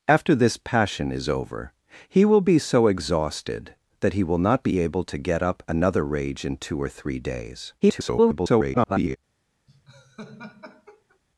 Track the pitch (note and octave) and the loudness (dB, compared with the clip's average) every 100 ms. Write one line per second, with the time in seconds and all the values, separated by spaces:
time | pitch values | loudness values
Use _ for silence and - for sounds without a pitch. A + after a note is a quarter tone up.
0 | - D3+ - C3+ A#2 - - A#2 G2+ - | 4 2 4 4 4 2 -2 0 0 -2
1 | C#2+ C2 C2+ C2 A#1 A1+ A#1 _ _ - | -6 -4 -4 -4 -6 -12 -14 _ _ -20
2 | - F#3 G#3 G#3+ F#3 D#3+ - C3 A2+ F#2 | 0 4 6 6 6 2 4 2 4 0
3 | D2+ E2 D2+ - - A1 A#1 _ _ _ | -2 -2 -2 -6 -10 -10 -12 _ _ _
4 | G2+ G2 E2 F2 F#2+ C3 - F#2 E2+ F2+ | -2 0 0 2 2 2 0 0 -2 -4
5 | E2 D2+ D2 E2 F2+ - - E2 F#2 F2 | -6 -8 -4 -2 -2 -4 -4 0 0 0
6 | D2 D2 C#2 C2 C#2+ C2+ - D2+ C2+ - | -2 -4 -4 -6 -8 -8 -8 -6 -6 -8
7 | D2 C2 C2 B1 A1+ B1 - _ G3+ - | -8 -6 -6 -8 -12 -16 -18 _ 0 0
8 | - A#2+ A3+ - F2+ A#2 C#2 C2+ A2+ - | -4 2 2 2 2 2 2 -2 -2 -2
9 | - - _ _ _ _ _ _ - - | -4 -6 _ _ _ _ _ _ -20 -20
10 | _ - G#3+ - A3+ - D#4 - - _ | _ -20 -20 -18 -20 -20 -20 -20 -20 _
11 | _ _ _ | _ _ _